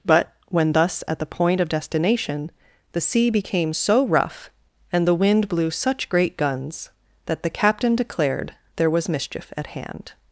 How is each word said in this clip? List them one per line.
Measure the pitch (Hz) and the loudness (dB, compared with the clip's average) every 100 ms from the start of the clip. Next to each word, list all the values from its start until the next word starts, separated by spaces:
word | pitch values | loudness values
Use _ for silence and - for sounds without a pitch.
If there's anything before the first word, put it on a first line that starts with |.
But, | - 156 - _ _ | 4 4 2 _ _
when | 170 156 | 0 2
thus | 156 175 - - | 4 2 -2 -6
at | 160 | -4
the | 156 | -6
point | - 175 180 | 0 2 2
of | 160 | 0
destination, | 156 - 156 175 156 - 151 147 _ _ _ _ | -2 -2 0 2 0 -2 -6 -8 _ _ _ _
the | - | -6
sea | - 233 240 | -2 0 2
became | 214 - 180 160 | 0 -2 -2 -2
so | 160 - 226 262 | -2 2 2 4
rough, | 151 - - - _ _ _ _ | 2 0 -6 -20 _ _ _ _
and | 175 175 | 0 2
the | 170 | 4
wind | 196 214 202 | 4 2 2
blew | 170 160 | 0 -2
such | - 262 262 - | -2 -2 -2 0
'great | 180 180 - | 0 0 0
guns,' | 147 131 135 - - _ _ _ - | -2 -2 -8 -12 -18 _ _ _ -6
that | 160 | -4
the | 165 | -4
captain | - 208 214 240 233 | 0 0 2 0 0
declared | 233 - 143 131 151 - _ - | -2 0 0 0 -6 -12 _ 0
there | 165 | 2
was | 165 165 | 2 0
mischief | 156 - 160 - - | -4 -4 -10 -10 -10
at | 147 | -8
hand. | - - - - - _ | -10 -10 -12 -14 -20 _